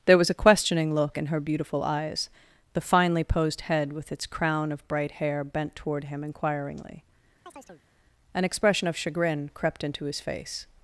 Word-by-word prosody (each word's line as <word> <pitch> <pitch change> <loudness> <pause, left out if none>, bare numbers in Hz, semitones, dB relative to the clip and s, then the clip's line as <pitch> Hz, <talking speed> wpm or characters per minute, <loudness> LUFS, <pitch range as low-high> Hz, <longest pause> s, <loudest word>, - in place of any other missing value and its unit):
There 185 0 +11
was 175 +1 +4
a - - -2
questioning 170 -6 +6
look 150 -1 0
in - - -2
her 155 0 -2
beautiful 155 -1 -2
eyes; 155 +1 -2 0.4
the - - -1
finely 175 -2 +4
posed 160 -1 0
head 150 -4 0
with 155 -1 -9
its - - -5
crown 155 -2 -1
of 145 0 -9
bright 150 -1 -2
hair 145 -1 -2
bent 150 +1 -5
toward 150 -1 -5
him 145 0 -8
inquiringly. 150 -1 -5 1.3
An 180 - 0
expression 195 0 +3
of 170 - -1
chagrin 160 -3 -1
crept 160 -2 -3
into 145 0 -5
his 145 0 -4
face. - - -7
155 Hz, 170 wpm, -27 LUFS, 145-165 Hz, 1.3 s, There